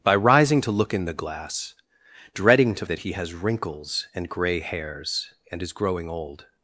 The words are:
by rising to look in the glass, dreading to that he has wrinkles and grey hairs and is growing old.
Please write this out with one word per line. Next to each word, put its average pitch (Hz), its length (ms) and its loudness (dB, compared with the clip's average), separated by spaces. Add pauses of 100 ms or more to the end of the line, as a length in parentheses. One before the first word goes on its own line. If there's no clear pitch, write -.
by 98 120 6
rising 135 460 6
to 117 100 -2
look 104 240 0
in 92 100 -2
the 85 80 -4
glass, 78 640 -10 (580)
dreading 117 400 6
to 98 120 -6
that 82 160 -4
he 92 120 -6
has 87 220 -6
wrinkles 85 760 -4
and 90 160 -6
grey 87 300 0
hairs 76 760 -8 (180)
and 87 120 -6
is 85 80 -6
growing 90 380 -2
old. 78 380 -8 (160)